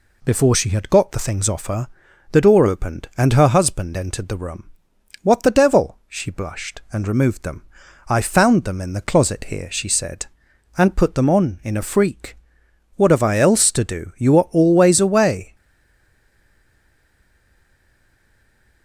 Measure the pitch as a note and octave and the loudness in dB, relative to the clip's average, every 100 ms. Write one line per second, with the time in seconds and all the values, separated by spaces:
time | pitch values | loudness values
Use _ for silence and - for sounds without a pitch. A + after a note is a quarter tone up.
0 | _ _ - A#2+ C3 A#2+ G#2+ G#2 - G3 | _ _ -4 0 2 2 -2 -4 2 0
1 | - - - G2+ G2 F2 - G2+ B2 - | 2 -6 -6 -4 -4 -4 -6 -8 -8 -16
2 | _ _ _ D3+ F#3+ G#3 A#2 F#2 F2+ E2 | _ _ _ 2 4 4 2 0 -6 -8
3 | - - C3 A#2+ D3 E3+ E3+ - F2+ F2 | -14 -2 0 4 4 4 0 -2 -8 -8
4 | F#2 - F#2+ G2+ F2 E2 - - _ _ | -8 -10 -10 -10 -10 -14 -20 -20 _ _
5 | _ - F#3 A#3 B3 A3+ C#4 A3 - - | _ -6 0 2 2 2 4 2 0 -10
6 | _ - - - F#2 - - - - G#2+ | _ -12 -12 -10 -12 -12 -16 -18 -10 -8
7 | G2+ A2+ C3+ - F2 D2 - - - _ | -4 0 0 -2 -12 -14 -20 -20 -20 _
8 | - A#2 - - A3 G#3+ G#2+ F#2 F2+ G2 | -4 -2 0 2 4 2 0 -8 -8 -8
9 | - E3+ - - - - F2+ - G#2 - | 0 0 0 -4 -10 -12 -10 -12 -6 -6
10 | F2+ E2+ - _ _ _ _ - F#3 - | -6 -14 -16 _ _ _ _ 0 0 2
11 | E3 - C3 F#3+ D#3+ F#2 G#2+ G#2+ G2+ G3+ | 0 0 0 2 0 -6 -8 -6 -2 -2
12 | G3+ - - - _ _ _ _ _ - | -2 -4 -20 -20 _ _ _ _ _ 0
13 | G3 C#3+ A#2 G#2 D3+ A3 - - A2 F2 | 2 2 2 2 2 4 0 -2 -6 -8
14 | F2 - A#2+ D#3 - E3+ E3 E3+ F3+ F3 | -12 -2 2 4 2 2 4 4 4 4
15 | G3 G#3+ G3+ F#2+ F#2+ _ _ _ _ _ | 0 0 0 -2 -12 _ _ _ _ _
16 | _ _ _ _ _ _ _ _ _ _ | _ _ _ _ _ _ _ _ _ _
17 | _ _ _ _ _ _ _ _ _ _ | _ _ _ _ _ _ _ _ _ _
18 | _ _ _ _ _ _ _ _ | _ _ _ _ _ _ _ _